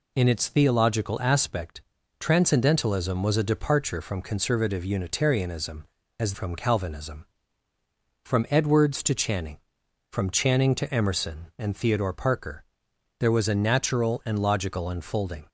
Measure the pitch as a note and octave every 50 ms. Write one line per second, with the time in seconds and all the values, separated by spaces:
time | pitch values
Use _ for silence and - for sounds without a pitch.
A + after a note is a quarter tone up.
0 | _ _ _ C3+ B2 B2 A#2+ - - - _ D3 C#3+ C#3 A#2+ A#2 A2+ A#2 G#2+ A2
1 | G2+ - G#2 - B2 B2+ C#3+ C#3 - - - F2+ E2+ - _ - _ _ _ _
2 | _ _ _ _ - - D#3 F3 F3+ - D#3 B2+ A#2 C#3 D#3+ - - A2+ G2+ F#2+
3 | E2+ F#2 F#2 F2+ F#2+ G#2+ G2+ A2 G#2 G2 G#2+ - - - - D3 - - - E2
4 | - - G2+ F#2+ - - A2 G2 - - B2 A2+ A2+ G2+ G2 F2+ E2+ F#2 G2+ F#2+
5 | F2+ D#2+ - - D3+ D3+ C3+ G#2+ F#2 F2 E2+ D#2+ D2+ - D#2 D#2 D2+ _ _ _
6 | _ _ _ - A#2 G#2 G2 - G2 F2 E2+ - - B2 A#2+ G#2 F#2 E2 D2+ D2
7 | D2+ D2+ D2+ D2+ - _ _ _ _ _ _ _ _ _ _ _ _ _ _ _
8 | _ _ _ _ _ - - A#2 A2+ - C#3+ D3+ D3+ D3 D3 D3+ D3+ D3 C3+ -
9 | - - C3 - - - G#2+ F2+ D#2+ D2+ D2+ - _ _ _ _ _ _ _ _
10 | _ _ - - G2+ F#2 - - - C3+ B2+ C3 C3+ C3+ B2+ - - - C#3+ A#2
11 | G#2+ G2 F#2 - - E2+ D#2 D2+ E2+ - _ - A2 G#2 G2+ - - A#2 G#2+ G2+
12 | G2+ F#2+ F#2 - - C3 B2+ - - D#2+ D2 - - _ _ _ _ _ _ _
13 | _ _ _ _ B2 A#2 A2+ A2+ G#2 G#2+ G#2 G2+ G#2 A2 B2 C3 - - C3 B2
14 | A#2 A2+ A#2 - _ A#2 G#2+ G#2 G2+ G2+ G#2 G2+ F#2+ F#2+ - F#2 F2 F2+ F2+ F2
15 | - - - G#2+ G2+ F2 E2+ D#2 D2+ _